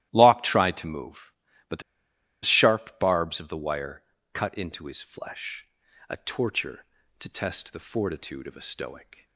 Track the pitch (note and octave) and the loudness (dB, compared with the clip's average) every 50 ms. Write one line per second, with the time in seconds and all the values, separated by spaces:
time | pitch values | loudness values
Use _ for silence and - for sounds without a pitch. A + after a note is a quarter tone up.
0 | _ _ - G#2+ A#2 A#2+ A#2 - - - - G#2+ F#2 F#2 F2 - - D#2+ D#2 D2 | _ _ 8 10 10 10 10 6 0 2 2 4 4 4 0 -4 -10 -8 -8 -8
1 | B1 B1 - - - - _ _ _ _ _ _ _ _ E2+ - - _ _ _ | -10 -12 -16 -20 -20 -20 _ _ _ _ _ _ _ _ -10 -10 -10 _ _ _
2 | _ _ _ _ _ _ _ _ - - - - - A2+ A2 A2 - - - _ | _ _ _ _ _ _ _ _ 0 2 4 6 6 6 6 4 -4 -14 -4 _
3 | G2 F#2 F#2 E2+ E2+ E2 - - E2 D2+ E2 D#2+ D2+ D2+ D2 D2 C#2+ C#2 D2 - | 2 2 4 2 0 -2 -6 -10 -8 -8 -10 -6 -4 -4 -4 -4 -6 -10 -12 -16
4 | _ _ _ _ _ _ _ - B2 G2 - G#2 F#2 E2+ - - D#2+ C#2+ C2 - | _ _ _ _ _ _ _ -6 -6 -6 -6 -8 -8 -8 -10 -12 -14 -10 -10 -12
5 | - - - - - - - - - - - - - _ _ _ _ _ _ _ | -12 -12 -16 -14 -14 -14 -14 -14 -14 -14 -14 -16 -18 _ _ _ _ _ _ _
6 | - _ - - _ - - - B2 G#2+ - - - C2+ B1 - _ _ _ _ | -12 _ -12 -10 _ -8 -4 -2 -2 -2 -2 -4 -6 -6 -14 -16 _ _ _ _
7 | _ _ _ _ - - - - G2+ F#2 - - - - - E2 - - - A#2 | _ _ _ _ -16 -12 -8 -6 -6 -4 -6 -8 -10 -10 -14 -16 -16 -8 -4 -4
8 | G#2 F#2 D#2+ D2 - - D2 C2+ C2 C#2+ C2+ C#2+ - - - - C2+ B1+ C#2 C#2+ | -2 -2 -4 -6 -8 -10 -10 -12 -12 -14 -14 -12 -10 -10 -8 -8 -10 -12 -12 -18
9 | - _ - _ _ _ _ | -20 _ -20 _ _ _ _